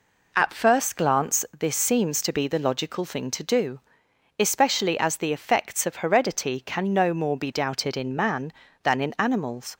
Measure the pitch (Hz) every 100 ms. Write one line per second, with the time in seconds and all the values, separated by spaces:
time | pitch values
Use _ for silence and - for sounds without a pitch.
0 | _ _ _ 180 - - 226 254 - -
1 | 156 135 - - - - 160 - - 240
2 | 175 147 - 147 139 160 139 127 156 -
3 | 180 143 127 - 156 247 156 135 _ _
4 | _ _ _ - 208 - 269 - 190 165
5 | 160 - 160 147 - - - - 175 -
6 | 160 214 247 - 139 127 - - 190 196
7 | 180 170 151 143 139 139 135 131 139 135
8 | 131 135 214 139 143 - - _ 143 127
9 | 143 - 226 247 135 120 -